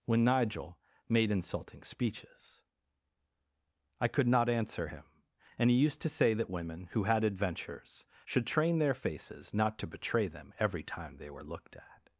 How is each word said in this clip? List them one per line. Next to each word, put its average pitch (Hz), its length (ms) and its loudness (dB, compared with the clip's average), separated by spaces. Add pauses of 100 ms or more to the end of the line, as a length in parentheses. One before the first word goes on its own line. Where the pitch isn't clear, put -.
When 117 180 4
Nigel 110 560 0 (280)
made 113 240 4
insulting - 520 -4
speeches - 800 -6 (1400)
I 120 80 2
could 123 200 2
not 120 220 4
answer 110 380 -2
him, 76 200 -10 (540)
and 120 100 4
he 123 80 6
used 143 260 2
to 160 60 0
say 120 260 4
that 107 140 -2
women 85 440 -6
who 110 100 2
had 110 220 4
adventures - 840 -4 (200)
should 120 200 0
train 165 320 2
their 147 140 2
faces - 600 -6
not 107 240 2
to - 80 -4
betray 101 420 0
them 76 300 -12
every 92 260 0
time 76 320 -10
they 73 140 -12
were 71 140 -12
looked - 320 -10
at. - 440 -20